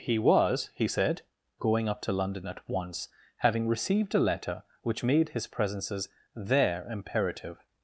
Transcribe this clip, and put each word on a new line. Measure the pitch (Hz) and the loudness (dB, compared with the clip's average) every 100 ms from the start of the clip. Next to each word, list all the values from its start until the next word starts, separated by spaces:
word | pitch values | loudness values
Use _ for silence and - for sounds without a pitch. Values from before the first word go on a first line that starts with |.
He | - 113 | 0 2
was, | 117 175 92 131 - | 4 6 4 0 -4
he | - 110 | -2 -2
said, | - 98 170 _ _ _ _ | 2 0 0 _ _ _ _
going | 113 113 110 | 0 2 0
up | 104 | -2
to | - | -2
London | 95 95 98 92 | -2 -2 -4 -8
at | 90 - | -10 -6
once, | 101 90 90 - _ _ _ | -4 -4 -10 -14 _ _ _
having | 120 113 113 | 2 2 0
received | 113 - 208 208 | 0 0 0 2
a | 190 | 2
letter | 104 90 - 90 - _ | 2 0 -4 -8 -10 _
which | 117 110 | -4 -2
made | 120 147 160 | 2 2 2
his | 117 - | -4 -6
presences | - 101 101 - 98 - _ _ | -2 -2 -2 -6 -6 -8 _ _
there | - 101 139 110 87 110 | -12 0 2 2 0 -6
imperative. | 107 - 110 95 - 85 85 _ _ | -8 -4 -2 -2 -4 -12 -14 _ _